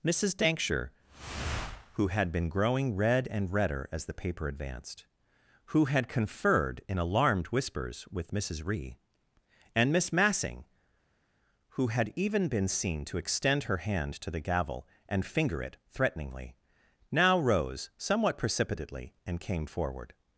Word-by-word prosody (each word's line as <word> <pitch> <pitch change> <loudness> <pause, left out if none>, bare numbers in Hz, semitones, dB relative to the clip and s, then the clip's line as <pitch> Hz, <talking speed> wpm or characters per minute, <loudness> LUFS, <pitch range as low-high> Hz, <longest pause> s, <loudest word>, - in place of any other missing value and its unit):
Missus 175 +4 +2
Dankshire, 160 - +2 1.0
who 105 - +2
had 95 -2 0
been 85 0 -1
growing 120 +6 +1
red 120 +6 +3
and 100 -4 -3
redder 85 -10 0
as - - -5
the - - -9
paper 85 -4 -5
advanced, 70 -3 -9 0.6
who 155 0 +4
had 135 -3 +1
conferred 90 - +2
in 95 - -2
alarmed 90 0 +3
whispers - - -3
with 85 0 -7
Missus 95 -6 -3
Ree, 80 - -5 0.8
and 115 +5 +6
Miss 175 +1 +3
Massing, 185 - +3 1.1
who 130 - +1
had 115 -2 0
even 200 +1 +1
been 105 -9 0
seen 85 -6 -1
to - - -4
extend 140 +1 +2
her 95 - 0
hand 85 -6 -3
to - - -8
the 85 - -4
gavel 80 -7 -2 0.2
and 100 -2 0
finger 145 - 0
it 65 - -9
threateningly, 65 -4 -3 0.6
now 180 +6 +7
rose, 90 - +1
somewhat - - +1
precipitately, 65 -3 -2
and 85 -1 -4
came 85 -6 -4
forward. 65 -2 -6
95 Hz, 140 wpm, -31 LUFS, -, 1.1 s, now